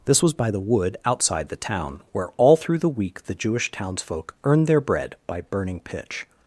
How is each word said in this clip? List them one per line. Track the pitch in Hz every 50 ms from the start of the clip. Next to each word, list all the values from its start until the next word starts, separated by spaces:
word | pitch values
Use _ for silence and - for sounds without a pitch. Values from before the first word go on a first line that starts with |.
| _
This | - 139 -
was | - 165
by | 147 - 120 113
the | 101 98
wood | 95 107 120 107 90 95 98 - -
outside | 123 127 - - - 90 80 76 76
the | 82
town, | - - - 110 90 78 69 69 82 - _
where | - 98 90 - _
all | - 120 135 160
through | 160 - - 170 160
the | 170 165
week | 139 113 98 90 - - _
the | - 98
Jewish | - - 110 113 120 - -
townsfolk | - - 101 95 92 90 - - 85 80 - - _ _ -
earned | 139 147 156 160 156
their | 156 147
bread | 135 - 92 73 65 64 - _ _
by | - 85 87
burning | 87 _ - 98 95 92 90 85
pitch. | _ - - 85 - _ - - - _ _ _ _